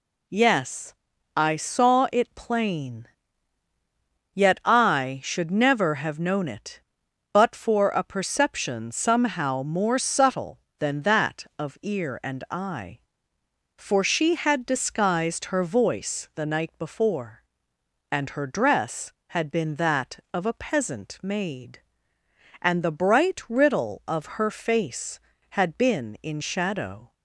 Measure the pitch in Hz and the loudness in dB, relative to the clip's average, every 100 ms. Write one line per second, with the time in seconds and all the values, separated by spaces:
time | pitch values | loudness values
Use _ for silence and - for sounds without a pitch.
0 | _ _ _ 190 233 160 123 - - _ | _ _ _ 2 4 4 -2 -12 -16 _
1 | _ _ _ - 156 156 - - 247 254 | _ _ _ 0 2 0 -4 4 6 6
2 | 269 247 233 - - 233 220 165 135 113 | 4 0 -2 -6 -4 -2 0 -4 -6 -10
3 | 117 _ _ _ _ _ _ _ _ _ | -16 _ _ _ _ _ _ _ _ _
4 | _ _ _ 190 196 180 - 233 220 147 | _ _ _ 2 2 4 4 4 4 2
5 | 131 135 - - 165 202 254 247 175 139 | -2 -8 -6 -4 -2 2 4 4 0 0
6 | 156 151 175 196 160 104 - - _ _ | -4 -2 -2 0 -2 -8 -14 -20 _ _
7 | _ _ _ 208 233 - - 214 202 - | _ _ _ 6 6 2 0 2 2 0
8 | - 196 170 - 285 - - 117 113 - | -4 -6 -4 0 0 0 -6 -6 -6 -2
9 | - 240 240 175 143 131 143 170 220 247 | 2 2 2 0 -2 -2 -2 -2 0 0
10 | - - 269 175 90 - _ _ 147 143 | 0 4 2 2 -10 -14 _ _ -4 -2
11 | 147 214 151 - - - 147 - 202 202 | 2 2 0 -6 -18 -10 -10 -8 -6 -4
12 | 156 120 131 131 - 175 190 143 92 - | -4 -6 -8 -8 -8 -6 -6 -6 -10 -16
13 | _ _ _ _ _ _ _ _ - 196 | _ _ _ _ _ _ _ _ 0 2
14 | 190 - 320 339 302 285 240 262 - - | 2 2 2 2 0 0 0 -4 -2 0
15 | 202 170 165 165 - 185 175 226 214 107 | 2 2 -2 -4 -4 -2 0 2 2 0
16 | - - - - 151 156 165 _ 156 - | -6 -8 -10 -6 -2 -2 -4 _ -12 0
17 | 220 160 117 113 _ _ _ _ _ _ | 0 0 -8 -16 _ _ _ _ _ _
18 | _ 143 139 - 139 190 262 202 113 - | _ -4 -4 -6 -6 0 2 2 -2 -8
19 | - _ _ 175 156 170 156 147 165 143 | -14 _ _ -4 -2 -2 -4 0 0 0
20 | - - _ 180 208 - - 302 254 117 | -2 -14 _ -4 -4 -6 -2 -2 -2 -8
21 | 95 - 190 208 185 127 123 123 _ _ | -10 -12 -6 -4 -4 -8 -14 -20 _ _
22 | _ _ _ _ _ - - 175 165 151 | _ _ _ _ _ -2 0 2 0 0
23 | 185 240 359 - - 233 294 196 113 98 | 4 4 4 -2 -4 4 4 4 -2 -6
24 | - 160 - - 214 - - 226 160 - | -4 -6 -6 -4 -4 -2 0 0 0 -8
25 | - - _ _ _ - 180 - 254 180 | -12 -14 _ _ _ 0 0 2 2 2
26 | 110 107 156 151 - - 180 202 101 101 | -4 -10 -8 -6 -4 -2 -2 -2 -6 -10
27 | 120 _ | -18 _